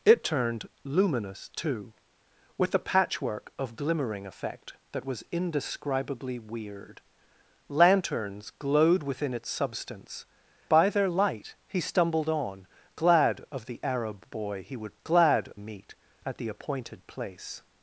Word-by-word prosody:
It 455 +2 +9
turned 120 -7 0 0.2
luminous 135 - 0
too, 115 -9 -3 0.6
with - - +1
a - - +5
patchwork 105 - 0
of 130 -4 -4
glimmering 135 -9 -2
effect 95 - -8 0.2
that - - -4
was 130 -5 -5
indescribably 140 -6 -2
weird; 110 -3 -10 0.7
lanterns 145 - +4
glowed 150 +4 +4
within 140 -1 -3
its 120 - -5
substance, - - -5 0.4
by 160 +5 +8
their 200 -2 +2
light 180 - 0
he 185 - -1
stumbled 160 -2 +2
on, 100 -12 -2 0.3
glad 165 -1 +5
of 135 -6 -7
the 120 -1 -9
Arab 110 -8 -3
boy 105 -3 -5
he 130 - -8
would 110 -2 -10
glad 165 -1 +5
meet 105 -1 -12 0.3
at - - -5
the 115 - -5
appointed 130 +4 -7
place. - - -8
135 Hz, 130 wpm, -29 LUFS, 110-160 Hz, 0.7 s, It